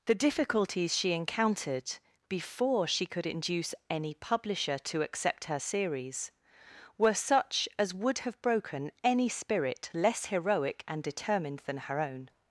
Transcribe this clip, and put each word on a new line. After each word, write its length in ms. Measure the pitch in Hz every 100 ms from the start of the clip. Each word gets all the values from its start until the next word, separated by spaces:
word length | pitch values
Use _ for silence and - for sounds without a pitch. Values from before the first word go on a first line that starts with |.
| -
The 80 |
difficulties 800 | 208 285 - 294 220 196 185 170
she 160 | - 185
encountered, 880 | 170 165 - 220 208 - 131 - - _ _ _
before 600 | 185 - - 254 240 165
she 180 | -
could 220 | 180 175 165
induce 480 | 165 160 175 165 - _
any 280 | 160 156
publisher 640 | 151 - 233 214 190 - 139
to 240 | - 160
accept 400 | 151 - 175 -
her 160 | - 147
series, 720 | - 202 190 139 127 131 - _ _ - - - - -
were 160 | 220
such 560 | 202 - 269 - - - -
as 160 | 196
would 260 | 185 240 262
have 220 | 247 -
broken 500 | 247 226 - 139 143 _
any 260 | 247 247 247
spirit 640 | - - 208 131 - -
less 320 | 165 196 233
heroic 580 | - 190 175 196 139 - -
and 160 | 156
determined 560 | 147 - - 208 151 143
than 180 | - 139
her 220 | - 139
own. 320 | 147 131 131 _ _